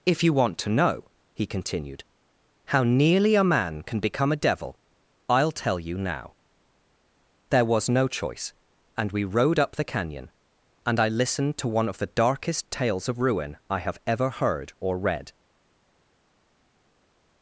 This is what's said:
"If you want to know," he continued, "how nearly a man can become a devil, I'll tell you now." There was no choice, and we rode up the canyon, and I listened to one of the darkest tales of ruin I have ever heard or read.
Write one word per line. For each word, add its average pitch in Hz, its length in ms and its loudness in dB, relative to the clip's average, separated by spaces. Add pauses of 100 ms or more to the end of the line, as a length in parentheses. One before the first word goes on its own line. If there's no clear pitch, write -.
"If 180 180 2
you 165 100 4
want 123 260 2
to - 100 -4
know," 117 340 2 (280)
he 110 140 -2
continued, 78 600 -6 (600)
"how 135 180 2
nearly 165 520 4
a 196 80 4
man 95 400 0
can 113 160 -4
become 135 320 0
a 151 100 -2
devil, 85 380 -2 (500)
I'll 139 220 4
tell 98 280 -2
you 85 160 -6
now." 87 400 -6 (1160)
There 127 140 6
was 113 220 2
no 127 200 2
choice, - 460 -6 (440)
and 104 140 -2
we 101 120 -2
rode 120 360 2
up - 160 -2
the - 160 -4
canyon, 78 400 -6 (560)
and 117 120 2
I 110 80 4
listened 127 520 -2
to 110 180 -2
one 113 100 2
of 98 120 -8
the 101 120 -4
darkest 131 600 -2
tales 107 360 -2
of 120 120 -4
ruin 90 380 0 (120)
I 98 100 -2
have 90 280 -6
ever 120 240 0
heard 80 480 -2
or 92 180 -2
read. 92 360 -2 (2000)